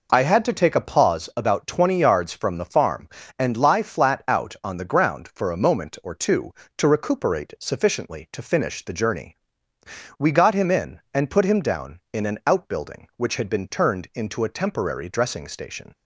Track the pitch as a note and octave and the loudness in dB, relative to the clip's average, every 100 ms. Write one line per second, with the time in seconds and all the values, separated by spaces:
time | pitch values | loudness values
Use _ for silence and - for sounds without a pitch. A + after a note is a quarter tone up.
0 | _ B2 C#3 A3 A#3 F#3+ F3 - - D#3 | _ 2 4 2 2 2 2 2 2 4
1 | G#2+ E2+ - - A2 G2+ - - F3+ F#3 | 4 2 -4 -2 0 0 -2 0 2 4
2 | C#3 F#2+ F2 - G#2 F2 E2+ D#3 B2 B1+ | 4 4 0 -4 -4 -4 0 2 2 -2
3 | - - - - B2+ A2 C#3+ F#3+ G#3+ - | -12 -20 -20 -4 -2 2 4 4 -2 2
4 | C3+ C3+ - G#2+ - - G2+ F2+ F2+ D#3 | 2 2 0 -2 -2 -10 -8 -8 0 2
5 | D#3 C2+ - - G2 E2+ C#3 C3 D2 - | 2 -2 -14 -6 -4 2 2 2 -4 -12
6 | - E2 - D#3 A1+ - - - D3+ D3 | -12 -6 -2 -2 -2 -18 -20 -2 2 2
7 | - C#4+ G#2 D#2+ D2+ - - C3 G#3 - | 0 -2 0 -2 -6 -14 -8 0 0 0
8 | F#2+ D#2+ - - - E3+ D2+ - - F2 | -10 -14 -12 -16 -2 -2 -2 -8 -10 -2
9 | A2+ F2 - _ _ _ _ _ - - | -2 -2 -10 _ _ _ _ _ -20 -20
10 | - - D3+ D3+ F#3+ G3 F3+ F3+ D2+ E2+ | -20 -2 2 4 4 2 0 0 -2 -14
11 | _ C#3 C#3+ G3 F#3+ G#3+ C3 E2 C2+ D#2+ | _ -2 2 2 2 0 0 -4 -6 -16
12 | _ A2 G#2 G#2 - F#3 _ E2+ D2 - | _ -4 -4 -2 0 0 _ -8 -6 -14
13 | - - A#2+ - G2+ G#2 F#2+ - D#3+ F#2+ | -20 -6 -4 -4 -4 -4 -4 0 0 0
14 | F2 - A2 - A2 - G3 D3+ F2+ C2 | -8 -8 -8 -4 -6 -4 -4 -2 -4 -4
15 | F2 - B2 - C#2 - - - - _ | -6 -2 -2 -4 -12 -14 -12 -12 -16 _